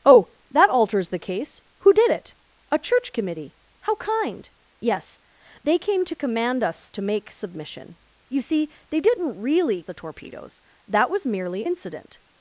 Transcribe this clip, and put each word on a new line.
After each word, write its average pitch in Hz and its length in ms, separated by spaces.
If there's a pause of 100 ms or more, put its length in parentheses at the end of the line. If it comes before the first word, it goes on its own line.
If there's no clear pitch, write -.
"Oh, 240 240 (200)
that 330 200
alters 214 400
the 175 100
case. 190 420 (180)
Who 392 140
did 427 180
it?" - 220 (380)
"A 311 80
Church 494 340
committee." 170 420 (260)
"How 440 140
kind!" 415 540 (300)
"Yes. - 400 (440)
They 320 140
came 370 280
to - 100
command 240 480
us - 280
to - 100
make 208 300
submission. 170 680 (320)
You 262 120
see 302 280 (220)
they 311 80
didn't 311 400
really 254 460
the 175 80
torpedoes; - 680 (260)
that 208 220
was 392 160
merely 190 400
incident." 262 560 (220)